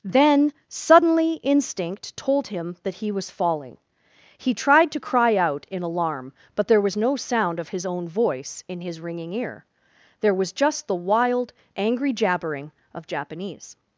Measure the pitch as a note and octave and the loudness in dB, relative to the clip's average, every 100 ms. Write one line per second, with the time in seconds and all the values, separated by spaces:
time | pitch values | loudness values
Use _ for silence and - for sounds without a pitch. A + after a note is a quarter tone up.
0 | G3 A#3 D4 C#4+ D4 _ _ - - E4 | 2 4 6 6 2 _ _ -12 6 6
1 | E4+ E4 E4 E4 - C#4+ - - E3+ G3 | 8 2 2 -2 2 2 2 -6 -6 -6
2 | - - - C#4 - G#3 E3+ F3+ G3 F3+ | -12 -6 0 0 0 -6 -8 -6 -8 -6
3 | G#3+ G3 F#3 - F3 D#3 C3 - _ _ | -4 -4 -6 -2 -2 0 -6 -18 _ _
4 | _ _ _ _ B3+ A3+ - D4 E4 D4 | _ _ _ _ -4 -2 4 6 6 -2
5 | - B3 A#3 G3+ E3+ C#3+ - F#3 F3 E3+ | -2 2 4 2 0 -2 -8 -8 -4 -2
6 | E3 C#3 B2+ _ _ - G#3 G#3+ G3+ G#3 | -2 -4 -10 _ _ -6 2 4 4 0
7 | A#3 C#4 - A#3 F#3 E3+ D#3+ F#3 F#3 F3+ | -2 -2 -2 -2 0 -4 -6 -6 -4 -6
8 | E3+ F3 A3+ C3 C#3+ - - F3+ F3 D#3+ | -4 0 0 0 -8 -16 -12 -8 -8 -8
9 | E3+ E3+ E3 G#3 G3 G#2+ _ _ _ _ | -8 -8 -6 -6 -6 -10 _ _ _ _
10 | _ _ G#3+ F#3+ F#3+ - C#4+ D4 - F3+ | _ _ 0 2 -2 0 0 0 -6 -4
11 | F3 A3 B3 B3 A#3+ _ _ - G#3 A#3+ | 0 2 2 0 -4 _ _ -4 -2 0
12 | C#4+ A3 G#3 F3+ E3+ C#3+ D3+ _ _ - | -2 0 0 0 -2 -6 -8 _ _ -14
13 | D#3+ D3+ D3 D#3+ G3 C#3+ - - _ | -8 -8 -8 -10 -10 -12 -18 -20 _